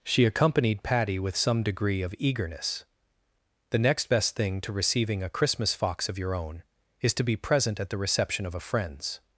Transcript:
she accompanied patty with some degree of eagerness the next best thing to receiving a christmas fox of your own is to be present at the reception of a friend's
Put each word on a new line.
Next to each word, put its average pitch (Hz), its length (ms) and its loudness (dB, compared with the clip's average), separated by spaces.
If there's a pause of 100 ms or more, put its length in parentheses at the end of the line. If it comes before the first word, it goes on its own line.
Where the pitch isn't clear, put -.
she - 220 4
accompanied 113 580 2
patty 104 360 0
with 95 160 -2
some 117 280 2
degree 101 380 0
of 90 160 -4
eagerness 113 680 -4 (840)
the 117 100 2
next 127 320 2
best 113 260 2
thing 98 260 0
to 104 120 -6
receiving 104 480 0
a 92 80 -4
christmas - 460 0
fox - 340 -2
of 95 80 -6
your 92 160 -2
own 85 300 -6 (380)
is 120 120 2
to - 100 0
be 117 140 0
present 120 420 0
at 98 120 -4
the 107 60 -2
reception 98 480 -2
of 85 100 -6
a 90 40 -4
friend's 85 600 -4 (160)